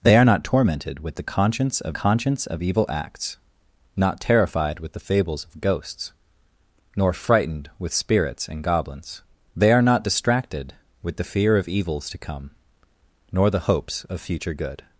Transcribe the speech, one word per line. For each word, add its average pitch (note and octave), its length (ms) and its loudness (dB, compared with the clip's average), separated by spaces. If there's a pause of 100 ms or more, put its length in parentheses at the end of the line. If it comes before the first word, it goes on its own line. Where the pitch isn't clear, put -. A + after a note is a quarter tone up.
They A#2 140 8
are B2+ 80 8
not G#2+ 180 6
tormented D2+ 560 0
with D#2 160 -8
the - 80 -8
conscience A2+ 580 -2
of - 160 -6
conscience A#2 560 0
of E2+ 160 -6
evil F#2 260 0
acts, - 500 -8 (580)
not F#2+ 240 0
terrified E2 600 2
with D#2 120 -10
the - 80 -12
fables E2 460 0
of - 140 -20
ghosts, - 520 -4 (840)
nor F#2+ 160 2
frightened D#2+ 680 0
with F2 160 -6
spirits - 540 0
and D#2 160 -10
goblins. D2+ 580 -4 (340)
They G#2+ 160 6
are B2 100 6
not B2 220 2
distracted G2+ 680 -4 (280)
with E2+ 140 -6
the F2+ 80 -6
fear G#2 320 2
of F#2 120 0
evils E2+ 420 -4
to - 80 -12
come C#2 320 -12 (880)
nor G2 140 4
the F#2+ 100 0
hopes - 460 -2
of F2+ 120 -8
future E2 360 -6
good. C#2+ 280 -8 (180)